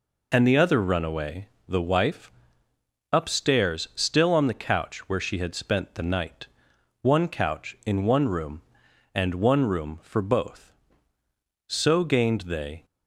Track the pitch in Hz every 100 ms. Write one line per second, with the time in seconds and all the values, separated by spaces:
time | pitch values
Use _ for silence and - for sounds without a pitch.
0 | _ _ _ 123 123 135 175 139 92 87
1 | 80 80 76 87 98 _ - 92 87 90
2 | 120 - - _ _ _ _ _ _ _
3 | _ 156 - - - 131 95 80 - -
4 | - 147 170 165 139 - - 95 78 -
5 | - 92 - 90 87 - - 101 - -
6 | 85 92 82 _ - _ _ _ _ _
7 | 127 151 170 - 82 76 - - - 98
8 | 101 135 139 87 78 78 _ _ _ _
9 | _ 101 92 90 110 139 123 90 76 78
10 | - 110 98 117 85 - - _ _ _
11 | _ _ _ _ _ _ _ - 151 170
12 | 165 131 117 110 90 80 73 82 _ _